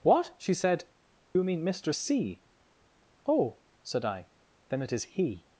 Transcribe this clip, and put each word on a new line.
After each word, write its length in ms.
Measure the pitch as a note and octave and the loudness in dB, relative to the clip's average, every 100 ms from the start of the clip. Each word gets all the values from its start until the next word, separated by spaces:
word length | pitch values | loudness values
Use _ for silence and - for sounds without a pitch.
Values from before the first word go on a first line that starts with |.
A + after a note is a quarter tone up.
"What," 300 | D#3+ D4 F4 - | 6 4 2 -6
she 160 | - | -2
said, 300 | F3+ F#3 E3+ - _ _ _ _ | 0 2 0 -4 _ _ _ _
"you 100 | F#3 | -2
mean 200 | F#3 F3 | 0 0
Mister 280 | E3+ F#3 D#3 | -2 -2 -4
C,?" 520 | D3+ - C#4 A2+ - _ _ _ _ _ _ _ _ | -4 0 0 -2 -8 _ _ _ _ _ _ _ _
"Oh," 360 | - D4+ B2+ - _ _ | 0 2 2 -4 _ _
said 240 | - B2 | -6 -4
I, 240 | A2+ F#2+ F2 _ _ _ _ | -2 -6 -12 _ _ _ _
"Then 140 | C3+ | -6
it 100 | C3 | -2
is 120 | A#2+ | -4
he! 420 | - - E3 F2 _ | -4 -2 -2 -4 _